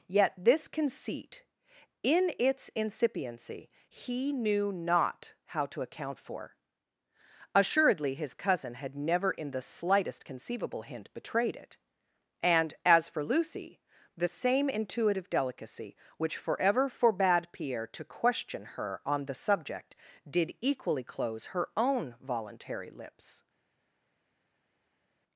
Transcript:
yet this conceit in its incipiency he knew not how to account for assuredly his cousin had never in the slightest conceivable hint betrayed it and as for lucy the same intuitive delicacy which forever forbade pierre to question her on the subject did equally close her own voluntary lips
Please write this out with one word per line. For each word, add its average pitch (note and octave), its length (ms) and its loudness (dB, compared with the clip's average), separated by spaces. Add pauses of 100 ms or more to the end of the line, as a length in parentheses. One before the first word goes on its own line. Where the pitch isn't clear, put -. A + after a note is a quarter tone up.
yet F#3+ 300 4
this A3+ 300 4
conceit - 760 -4 (580)
in F4 360 4
its C4 300 0
incipiency C#3+ 1000 -2 (200)
he B3+ 440 -4
knew G#3 380 0
not E3+ 640 0 (120)
how D3 200 -2
to - 140 -8
account C3+ 380 -6
for - 380 -10 (960)
assuredly G3 600 4
his C#3+ 200 -6
cousin E3 400 0
had C3+ 200 -8
never F3 380 0
in D3 180 -6
the C3 120 -4
slightest F3 640 0
conceivable C3 580 -6
hint A#2 300 -12
betrayed - 440 -2
it - 200 -16 (640)
and E3 340 4 (100)
as E3 240 8
for D3 160 -4
lucy F#3+ 560 -2 (360)
the E3+ 120 0
same C4 420 2
intuitive G#3+ 600 0
delicacy B2+ 680 -4 (220)
which D#3+ 200 -2
forever G#3 500 2
forbade F#3 640 4
pierre B2+ 360 -2
to - 160 -10
question - 640 -2
her G2+ 400 -6
on C#3+ 200 0
the C3+ 80 -6
subject C#3+ 600 -2 (340)
did D#3+ 340 0
equally F3 420 0
close A2+ 440 -4
her - 280 -2
own A3 440 0
voluntary A2+ 680 -6
lips - 540 -12 (1900)